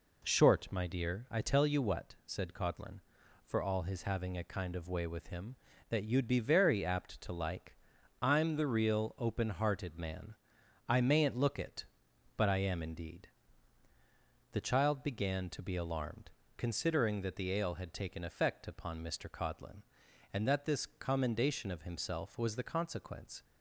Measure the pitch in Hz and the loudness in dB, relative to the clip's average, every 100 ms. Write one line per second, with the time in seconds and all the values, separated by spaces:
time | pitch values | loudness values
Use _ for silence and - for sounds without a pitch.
0 | _ _ - - 147 95 - 95 87 90 | _ _ -2 8 8 8 2 -2 -2 0
1 | 85 95 123 113 - 139 147 143 117 87 | -2 -2 -4 -4 2 4 4 2 2 0
2 | - - - - 87 - 90 - - 98 | -4 -20 -10 -6 -6 -2 -4 -4 -12 -14
3 | _ _ - - _ 107 90 95 85 95 | _ _ -20 -20 _ 0 2 0 0 -4
4 | 98 95 92 90 87 98 92 90 85 87 | -2 -2 -2 -4 -4 -4 -2 -4 -2 -2
5 | 85 82 - 87 104 131 - - - 110 | -2 -4 -6 -8 -8 -12 -20 -20 -4 -4
6 | 110 127 120 127 110 170 190 107 85 92 | 0 0 2 0 4 4 6 2 0 -2
7 | - - - 85 82 87 - - - _ | -4 -12 -8 -4 -4 -4 -10 -20 -20 _
8 | _ _ 127 147 160 151 147 113 110 107 | _ _ 2 2 2 0 2 4 4 2
9 | 110 - 117 - 110 85 107 98 90 82 | 0 -2 -2 0 -2 2 0 0 -4 -4
10 | 82 82 80 107 _ _ _ _ - 123 | -4 -6 -10 -16 _ _ _ _ 0 2
11 | 123 156 147 113 139 - 85 - - _ | 4 4 4 2 0 0 -8 -10 -16 _
12 | _ _ - - 104 95 98 87 82 82 | _ _ -14 2 2 4 2 0 -2 -4
13 | 80 85 - _ _ - - _ - - | -8 -10 -18 _ _ -20 -20 _ -20 -20
14 | _ _ _ _ _ 107 - 127 147 143 | _ _ _ _ _ -6 0 4 4 2
15 | 143 113 98 95 92 - 92 90 85 80 | -4 -2 0 0 -2 -6 -4 -2 -2 -2
16 | 76 80 - - - - 117 - 165 156 | -4 -8 -16 -20 -20 -6 -4 0 2 4
17 | 110 104 92 - 92 101 95 87 90 - | 2 2 -2 -2 0 0 0 -2 -8 -6
18 | 95 - 85 - 156 - - - 87 82 | -6 -4 -8 0 0 0 -12 -8 -6 -6
19 | 82 - - - 82 - - 98 - _ | -6 -8 -10 -4 -4 -4 -12 -16 -20 _
20 | - - - 101 110 143 - 147 - _ | -20 -20 -6 -2 0 0 0 -2 -4 _
21 | - 135 127 113 139 - 98 87 87 85 | -2 2 2 2 0 0 -4 -4 -6 -6
22 | - 85 90 - 117 110 - 165 170 135 | -4 -4 -4 -2 -2 -2 -4 -4 -2 -6
23 | - 131 - - _ _ | -8 -12 -12 -16 _ _